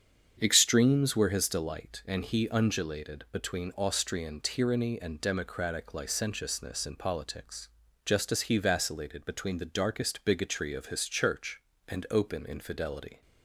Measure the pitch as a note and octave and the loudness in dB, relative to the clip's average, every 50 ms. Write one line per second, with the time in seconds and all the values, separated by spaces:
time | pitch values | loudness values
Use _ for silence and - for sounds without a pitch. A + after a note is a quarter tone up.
0 | _ _ _ _ _ _ _ - A2 G#2 - - - - - A#2 A#2+ C3 C#3 C#3+ | _ _ _ _ _ _ _ 0 2 6 8 8 8 8 8 8 8 8 6 6
1 | C#3 C3 - A2 G#2+ F#2 G2+ F#2+ F2 - - F2+ D#2+ D#2+ D#2 D#2 - - - - | 4 2 4 4 4 4 4 2 0 0 0 -2 -2 -2 -6 -8 -10 -14 -18 -14
2 | - - F#2+ F#2 F#2+ - - A2+ A2 - - A2 A2+ G#2+ - - E2+ D#2 D2+ D2 | -6 -4 -2 -2 -2 0 0 0 0 2 2 4 4 4 2 0 -2 -4 -6 -8
3 | D2+ - D2+ D2+ - _ - - - - - F2+ F2 F#2 - - G2+ G2 - - | -8 -10 -12 -12 -14 _ -8 -6 -6 -4 -4 -4 -4 -6 -4 -2 0 0 2 0
4 | - - F#2+ F2+ E2 D#2 D2+ D2+ - - - - B2 A#2+ B2 A#2+ A#2+ A#2 A#2 - | 0 0 -2 -4 -4 -6 -8 -6 -6 -4 0 2 2 2 2 2 0 0 -2 -4
5 | - - D#2 D2+ - G2 G2 F#2 F2 - - - F2+ E2+ E2 D#2+ - - - D#2+ | -4 -6 -6 -2 0 0 0 0 -2 -4 -4 -4 -2 -2 -2 -6 -8 -8 -8 -8
6 | C#2+ - - - A2+ A2 G2+ - - C#2 - - - B1+ - - - - D2 - | -4 -2 -2 -2 -2 -2 -4 -6 -6 -4 -6 -6 -6 -8 -6 -6 -6 -6 -8 -4
7 | - F#2+ F2+ D#2 - - - - - - - - - - _ _ _ _ _ _ | -2 -2 -2 -2 -4 -6 -10 -10 -12 -12 -14 -14 -14 -16 _ _ _ _ _ _
8 | _ - G#2 G2+ - - A2+ - - - A#2 G#2 F#2+ G2+ F2+ E2+ - - E2+ D2+ | _ 2 2 2 2 0 -2 -2 2 2 2 4 4 4 2 4 0 -2 -4 -6
9 | D2+ D2 - D2 - - - - - G2 F#2 E2+ - D#2+ _ G2+ F#2+ G#2+ - - | -8 -8 -10 -8 -8 -8 -8 -4 -4 -4 -2 -2 -4 -4 _ 0 0 0 0 -2
10 | - - - - _ G#2 G2 E2+ F#2+ - - - D#2 D2 C#2 C2 - - F2+ - | -4 -4 -4 0 _ 2 2 2 2 -4 -2 -4 -4 -4 -4 -6 -6 -6 -4 -4
11 | - - - - - G#2 - - - - - - _ _ _ _ _ - - F#2 | -4 -4 -2 0 2 2 0 -2 -8 -12 -12 -14 _ _ _ _ _ -6 -6 -6
12 | - - - G#2+ - - E2 D2+ C#2 C2+ D2 D2 - - E2+ D#2+ E2 D2+ C#2 C#2+ | -4 0 0 0 2 0 -6 -10 -8 -8 -10 -10 -8 -8 -6 -4 -4 -4 -4 -8
13 | - - - - _ _ _ _ | -10 -12 -16 -18 _ _ _ _